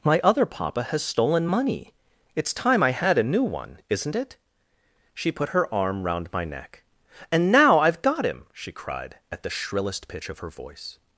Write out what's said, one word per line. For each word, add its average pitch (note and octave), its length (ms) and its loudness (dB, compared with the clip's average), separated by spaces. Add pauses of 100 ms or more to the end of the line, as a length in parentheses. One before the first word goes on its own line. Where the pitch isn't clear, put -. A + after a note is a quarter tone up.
My D#3 200 4
other A3 240 4
papa - 360 -4
has - 200 -2
stolen E3 440 2
money! F#3+ 480 -2 (420)
It's - 180 -4
time A#3 300 2
I C3 80 4
had D3 280 2
a A2 40 4
new E3 200 2
one, C#2 360 -6 (100)
isn't D3 260 -2
it?" C4 220 -6 (760)
She - 200 -2
put D3 160 -2
her F3+ 260 0
arm F#2+ 280 0
round F2 300 -2
my F2 120 -2
neck. C#2+ 380 -12 (500)
"And F3 180 4
now B3+ 280 6
I've E3 220 2
got C4 240 0
him!" C2+ 280 -4
she - 180 -12
cried, C2 460 -10 (140)
at - 120 -12
the F2 60 -6
shrillest - 580 -4
pitch - 220 -10
of D#2 100 -10
her E2+ 100 -10
voice. C#2+ 500 -16 (200)